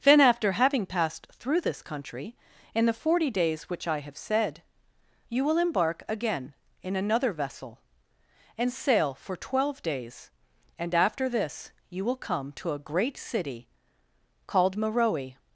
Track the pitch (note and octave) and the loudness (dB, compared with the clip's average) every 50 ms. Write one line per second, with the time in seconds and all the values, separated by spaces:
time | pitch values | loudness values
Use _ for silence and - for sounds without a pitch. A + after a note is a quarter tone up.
0 | - C#4 D4 D4 C#4+ B3+ A#3 - - G3+ F#3 F#3+ B3 C#4 D4 B3+ F#3+ - F#3 F3+ | 8 8 8 10 8 8 6 4 0 -2 2 2 2 2 2 0 -2 -2 0 0
1 | E3 D#3+ - - - - - _ - B3 D4+ F4 - F#3 C#3+ - - - D#3 C#3+ | 0 0 -2 -10 -18 -20 -20 _ -4 0 0 0 0 0 -4 -4 -10 -10 -10 -8
2 | C#3+ - - B2 D3 G#3+ - _ _ - - - - - _ A3+ A3+ A#3 A3+ - | -8 -10 -10 -8 -10 -10 -12 _ _ -20 -20 -20 -20 -6 _ 2 2 2 0 0
3 | - D#4 E4+ F4 E4 C#4 G3+ F#3+ E3 E3 D#3+ D#3 - - F3+ E3+ - E3+ D#3 D3 | 0 0 2 2 2 0 2 2 2 2 0 -2 -4 -8 -6 -4 -2 -4 -2 -2
4 | C#3 C#3+ - - - - G#3+ A3 A3 E3 D3 - _ _ _ _ _ _ _ _ | -4 -8 -14 -14 -4 0 0 0 0 0 -4 -10 _ _ _ _ _ _ _ _
5 | _ _ _ _ _ _ A#3 B3 C4+ D4 D#4+ E4+ F4 F4 C#4 G3+ E3+ D#3+ E3+ - | _ _ _ _ _ _ -2 0 2 2 2 2 2 2 2 2 0 0 0 -4
6 | - - A3 G#3 A#3 A3+ F3+ C#3 B2+ C3+ - _ _ _ _ _ - F#3 G3 F#3+ | -6 -6 -4 -2 -2 -2 -2 -2 -6 -10 -14 _ _ _ _ _ -6 -4 -2 -2
7 | G3+ G#3 A3 A#3 B3+ A#3 E3+ D3+ C#3+ C3+ - - - A#2+ A2 _ _ _ _ _ | 0 0 0 2 0 -2 -2 -2 -4 -6 -6 -12 -14 -14 -16 _ _ _ _ _
8 | _ _ _ _ _ _ _ _ - - _ - A#3+ B3 A#3+ - - D4 B3 G3 | _ _ _ _ _ _ _ _ -20 -16 _ -2 -2 -2 -2 -2 2 2 4 4
9 | D#3+ C#3+ C3 - - - F#3 - - - - C4 C#4 D4 C4+ - - E3+ D3 C3 | 4 2 -2 -8 -8 -8 -8 -8 -6 -2 0 0 0 0 -4 -4 -4 -4 -2 -2
10 | A#2+ A#2 - - - - _ _ _ _ _ _ _ _ _ - E3+ F3 E3+ E3+ | -6 -8 -12 -16 -20 -20 _ _ _ _ _ _ _ _ _ -6 -4 0 2 4
11 | F3+ G#3+ - - C4 C4 A#3 A3+ F3 D3 - - - - _ _ _ _ F3 F3+ | 4 2 2 -2 -4 -2 0 0 -2 -2 -4 -12 -16 -18 _ _ _ _ -8 -4
12 | G3 A3+ C4 - - - F#3+ D3 C3+ C#3+ D3 - - F3 D3 C#3+ C#3+ - D3+ F3 | -2 -2 -4 -4 -4 -4 -4 -2 -4 -6 -10 -6 -4 -4 -4 -4 -6 -2 -2 0
13 | A3 C#4 - - - - - G#3 E3 D3 B2 A#2 A#2 _ _ _ _ _ _ _ | 0 0 -4 -10 -12 -4 -4 -4 -4 -4 -8 -10 -12 _ _ _ _ _ _ _
14 | _ _ _ _ _ _ _ _ _ - - F#3+ F3+ F#3+ F#3+ G#3 G#3+ A3 G#3+ A#3+ | _ _ _ _ _ _ _ _ _ 0 2 2 2 4 2 0 -2 0 0 2
15 | A#3 A3+ F#3 C#3+ C3 C3 C3 _ _ _ _ | 2 2 0 -2 -4 -8 -12 _ _ _ _